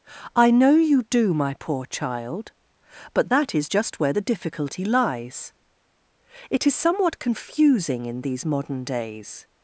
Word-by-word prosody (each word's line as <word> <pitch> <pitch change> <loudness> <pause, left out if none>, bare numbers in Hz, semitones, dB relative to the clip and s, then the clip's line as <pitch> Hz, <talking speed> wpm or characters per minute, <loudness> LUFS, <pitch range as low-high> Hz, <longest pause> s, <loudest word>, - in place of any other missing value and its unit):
I 235 0 +7
know 260 +4 +7
you 305 -5 +4
do, 225 -4 +2
my 140 -3 -1
poor 135 -5 -5
child, 125 - -6 0.6
but - - 0
that 265 - +2
is 150 -1 0
just 205 +5 -1
where 140 -2 +1
the 205 - 0
difficulty 180 - -4
lies. 200 - -1 1.0
It 265 +2 0
is 285 - +5
somewhat 345 +1 +1
confusing 230 - +1
in 120 +1 -7
these 130 0 -5
modern 140 -3 -4
days. 115 -5 -8
175 Hz, 145 wpm, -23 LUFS, -, 1.0 s, I